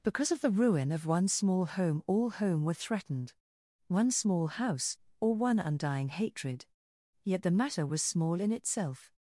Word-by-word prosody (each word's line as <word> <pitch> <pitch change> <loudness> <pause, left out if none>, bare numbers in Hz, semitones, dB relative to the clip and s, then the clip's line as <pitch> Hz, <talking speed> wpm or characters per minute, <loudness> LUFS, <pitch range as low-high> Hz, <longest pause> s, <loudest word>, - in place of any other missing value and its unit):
Because 275 +8 +1
of 340 - 0
the 290 - +3
ruin 195 - +3
of 165 0 -3
one 170 +4 +3
small 190 -2 +3
home 165 -2 -1
all 225 +5 +2
home 180 -8 0
were 170 - +1
threatened. 150 - -5 0.5
One 210 +7 +3
small 190 -9 +2
house, 155 - -2 0.2
or 225 +1 +2
one 240 0 +2
undying 145 -5 -2
hatred. 140 - -5 0.6
Yet 190 -1 -1
the 180 - +1
matter 200 - +1
was 155 +1 -1
small 170 +2 +1
in 205 +1 +1
itself. 210 - -3
185 Hz, 170 wpm, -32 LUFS, 155-220 Hz, 0.6 s, the